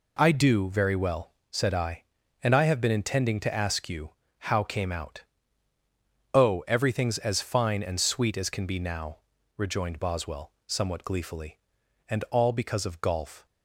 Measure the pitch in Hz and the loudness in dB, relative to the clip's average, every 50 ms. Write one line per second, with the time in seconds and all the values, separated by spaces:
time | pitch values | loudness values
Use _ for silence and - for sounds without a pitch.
0 | _ _ _ - 151 165 156 131 139 135 120 104 95 92 95 104 98 98 98 92 | _ _ _ 4 4 4 6 6 6 6 6 6 2 0 2 2 2 4 2 2
1 | 95 90 82 82 85 _ _ _ _ _ - - - 101 92 87 85 82 82 - | 0 0 -2 -4 -8 _ _ _ _ _ -4 0 0 2 2 0 -2 -2 -6 -10
2 | _ _ _ _ _ _ _ _ - 123 123 139 156 156 160 123 117 117 110 104 | _ _ _ _ _ _ _ _ 2 4 4 6 4 4 2 2 2 0 0 0
3 | 101 - - 139 131 117 110 104 - 123 104 110 104 98 - - - - 90 78 | 0 0 0 0 2 2 0 0 -2 -2 -2 0 -2 0 -2 -4 -4 -6 -8 -8
4 | 78 - _ _ _ _ _ _ - - 123 107 104 - - 110 98 90 90 85 | -8 -12 _ _ _ _ _ _ -2 2 2 2 2 0 -4 -4 -2 -2 -4 -6
5 | 78 - _ - - _ _ _ _ _ _ _ _ _ _ _ _ _ _ _ | -8 -10 _ -20 -20 _ _ _ _ _ _ _ _ _ _ _ _ _ _ _
6 | _ _ _ _ _ _ - 135 127 113 95 87 - - 113 120 139 135 117 - | _ _ _ _ _ _ 4 6 6 6 2 -2 -2 -2 0 2 2 0 0 0
7 | 131 120 107 - - 113 98 - - - - 123 117 107 107 101 95 92 92 92 | -2 -2 -2 -2 -2 -2 -2 -2 -4 0 0 0 2 2 0 -2 -4 -4 -2 -2
8 | - - - - 123 113 101 98 92 - - - 98 90 95 90 90 87 85 80 | -2 -2 0 0 -2 -2 0 -2 -6 -4 -4 -4 -4 -4 -4 -4 -2 -4 -4 -6
9 | 78 78 78 _ _ _ _ _ _ _ _ - 107 95 - 101 90 87 85 78 | -8 -10 -12 _ _ _ _ _ _ _ _ -4 -4 -2 -2 -4 -4 -4 -4 -4
10 | 95 90 85 82 - - 78 71 73 _ _ _ _ - - - 104 95 87 82 | -4 -2 -2 -4 -4 -6 -8 -10 -10 _ _ _ _ -8 -4 -2 -2 -2 -4 -6
11 | - - 95 90 82 - 85 80 78 78 - _ _ _ _ _ _ _ _ _ | -4 -4 -4 -4 -4 -6 -10 -10 -10 -12 -14 _ _ _ _ _ _ _ _ _
12 | _ - 113 107 - - - 123 120 120 120 123 117 - - 104 - 98 87 - | _ -4 -4 -4 -4 0 2 2 2 2 0 -2 -4 -2 -4 -2 -2 -4 -8 -2
13 | - 98 85 80 76 - - - _ _ _ _ | -2 -2 -2 -2 -4 -10 -14 -20 _ _ _ _